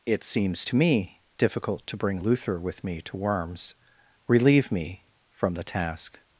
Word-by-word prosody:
"It - - -1
seems 95 -3 +4
to - - +1
me 145 - +2 0.2
difficult - - -1
to - - -4
bring 95 -3 -3
Luther 110 -3 -1
with 90 +1 -8
me 90 -4 -6
to 90 - -11
Worms; 95 -4 -1 0.5
relieve 135 +3 +6
me 90 -1 -6 0.2
from 95 -3 -2
the 85 0 -7
task. 85 -4 -3
95 Hz, 160 wpm, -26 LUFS, 85-110 Hz, 0.5 s, relieve